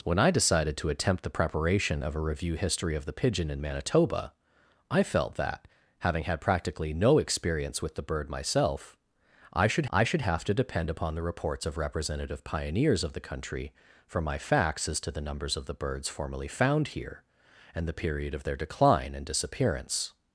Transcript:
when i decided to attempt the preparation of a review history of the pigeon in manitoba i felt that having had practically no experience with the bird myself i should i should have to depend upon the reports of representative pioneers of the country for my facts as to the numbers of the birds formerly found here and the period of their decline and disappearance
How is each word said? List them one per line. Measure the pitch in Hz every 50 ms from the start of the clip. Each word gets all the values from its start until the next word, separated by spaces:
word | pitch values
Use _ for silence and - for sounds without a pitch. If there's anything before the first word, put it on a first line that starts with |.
| -
when | 87 85 92
i | 120 180
decided | 175 - - - 95 82 78 78 73
to | - - 80
attempt | - - - 101 92 - -
the | 87
preparation | - - 85 78 - 78 78 82 95 104 - - - 73
of | 62 76 76
a | 78
review | 78 78 78 - 87 85 82
history | 78 98 - - - - 82 76
of | 76 73
the | - -
pigeon | - - 127 101 - 85 73
in | 71 71
manitoba | 73 73 71 69 - - - 160 170 95 - - - - _ _ _ _ _ _ _ _ _ _ _ _
i | 226 285 302
felt | - - 85 65 - -
that | - 78 - - - - - _ _ _ _ _ _
having | - 87 80 82 82
had | 85 85 76
practically | - - 92 87 - 90 - - 82 78
no | 76 80 98 123 156 139
experience | 80 - - - - 87 80 76 71 71 - - -
with | 78 -
the | -
bird | 78 - 80 76 71
myself | 73 69 69 - - - 139 143 85 69 65 - - - _ _ _ _ _ _ _ _ _ - - -
i | - 110
should | 110 - - 147 -
i | - 95 117
should | - - 160
have | 127 92 82 82 -
to | - 101
depend | 110 131 - - 87 82 82
upon | 80 - 85 80 78
the | 82
reports | 82 85 - - - 80 71 - -
of | 82 73 82
representative | 76 71 - 80 76 - 78 73 71 69 71 - _
pioneers | - - 80 71 73 80 110 143 160 117 82
of | - - -
the | -
country | - - 73 67 - - 76 65 65 71 _ _ _ - - - _
for | _ - 92
my | 80 73 71 71
facts | - - 151 143 95 78 76 - - -
as | 78 -
to | - -
the | 76 -
numbers | 73 73 71 71 73 80 -
of | 76 67
the | - 71
birds | - - 69 67 67 67 -
formerly | - - 76 67 67 67 69 71
found | - - 123 135 147 156 151 -
here | - - - - - - _ _ _ _ _ _ - - - - -
and | 82 85 80
the | -
period | - - 82 73 71 71 73 73
of | 73 -
their | 76 69
decline | 69 78 - - - 139 143 113 71 - 67 69
and | 69 71
disappearance | - - - - - - - 226 208 71 62 64 - - - - - - _ _ _